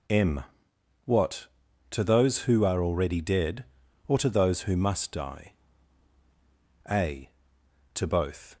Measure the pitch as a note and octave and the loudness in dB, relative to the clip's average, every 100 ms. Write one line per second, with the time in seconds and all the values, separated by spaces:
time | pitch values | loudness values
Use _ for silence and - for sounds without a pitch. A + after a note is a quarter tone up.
0 | _ G#2 F#2 C#2+ - _ _ _ _ _ | _ 2 2 -2 -8 _ _ _ _ _
1 | - A#2 F#2 - - _ _ _ _ - | 0 2 2 -4 -18 _ _ _ _ -4
2 | G2+ A2+ C3 - - A2+ G2 F#2 F2 F2 | 2 4 4 0 0 2 2 2 0 0
3 | F#2 F2 D#2+ F#2+ D#2+ A#2 - _ _ _ | 0 -2 0 0 0 -6 -14 _ _ _
4 | - C#3 C3 G#2 F#2 F2+ - F2+ G2 F#2+ | -4 0 2 2 2 2 -2 0 0 -2
5 | - - C2+ C#2+ - _ _ _ _ _ | -8 -8 -10 -12 -20 _ _ _ _ _
6 | _ _ _ _ _ _ _ _ - G2+ | _ _ _ _ _ _ _ _ -2 -2
7 | E2+ C#2 C2 _ _ _ _ _ _ - | 0 -6 -16 _ _ _ _ _ _ -6
8 | E2+ F2 D2 - - - | 0 0 0 -8 -20 -20